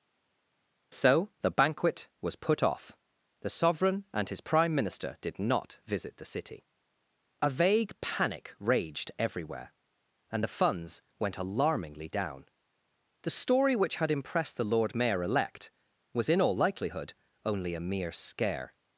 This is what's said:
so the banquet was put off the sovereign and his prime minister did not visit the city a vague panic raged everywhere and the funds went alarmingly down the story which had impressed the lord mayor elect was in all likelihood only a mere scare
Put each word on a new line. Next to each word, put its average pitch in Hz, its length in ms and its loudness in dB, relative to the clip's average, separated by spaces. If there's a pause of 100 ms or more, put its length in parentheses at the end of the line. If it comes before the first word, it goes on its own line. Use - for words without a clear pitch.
(920)
so 147 360 4 (120)
the 98 80 2
banquet 151 600 2 (120)
was - 240 -4
put 156 160 2
off - 380 -2 (420)
the - 80 -4
sovereign 185 640 2
and 104 160 -2
his - 120 -4
prime 160 340 2
minister 92 480 -2
did 82 160 -4
not 110 460 -2
visit 92 320 -4
the - 80 -14
city - 400 -4 (760)
a 147 80 2
vague 190 520 2
panic - 580 -4
raged 101 580 0
everywhere 76 560 -4 (600)
and 110 100 0
the - 140 -4
funds 92 480 0 (160)
went 101 180 -2
alarmingly 95 720 -2
down 80 360 -4 (760)
the - 160 -4
story 262 380 4
which 190 220 2
had 160 120 0
impressed 151 480 -2
the 120 80 0
lord 110 300 2
mayor 117 260 2
elect 98 480 -2 (460)
was 120 120 2
in 175 140 4
all 110 140 4
likelihood 95 580 -2 (320)
only 92 300 0
a 90 280 -2
mere 85 80 -4
scare 82 640 -2 (240)